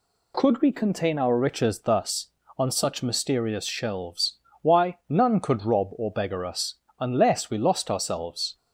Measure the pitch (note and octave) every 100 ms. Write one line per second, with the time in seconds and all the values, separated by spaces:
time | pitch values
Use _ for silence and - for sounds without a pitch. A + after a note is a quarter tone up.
0 | _ _ _ - C4+ A#3 C#4+ - G#3 F3+
1 | E3 D3+ B2+ A#2+ C3+ - A#2 G2 - G#2
2 | - - - _ _ - B2+ - C#3+ -
3 | B2+ A2+ - C3 A2+ G#2 - - A#2 F#2+
4 | F2 - - _ _ _ D3+ E3+ F3+ F3+
5 | _ D3+ B3 A3 - A#2 G#2+ G#2+ G2 -
6 | A2 G#2+ G2 F#2+ F2+ - - - _ _
7 | B2+ B2 A#3+ - - G#2+ C#3 F#3 - G2
8 | - F2 E2+ - - - _